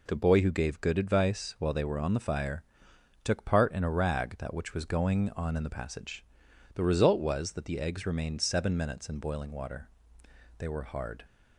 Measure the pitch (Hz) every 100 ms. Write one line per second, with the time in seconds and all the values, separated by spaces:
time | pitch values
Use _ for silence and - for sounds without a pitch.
0 | - 78 90 98 92 85 80 76 87 82
1 | 98 98 95 101 - - 78 76 73 73
2 | 80 107 - 71 71 73 _ _ - -
3 | _ _ - 107 - 104 113 95 85 82
4 | 92 69 62 - - 82 - - 82 85
5 | 90 95 101 - 82 80 76 - 62 -
6 | - - - - - - - - 90 87
7 | 135 208 76 69 87 - 78 82 82 90
8 | 95 82 80 78 - 90 92 87 78 65
9 | - 76 76 76 71 71 65 67 - _
10 | - - - - - - 82 76 69 69
11 | 60 55 - _ _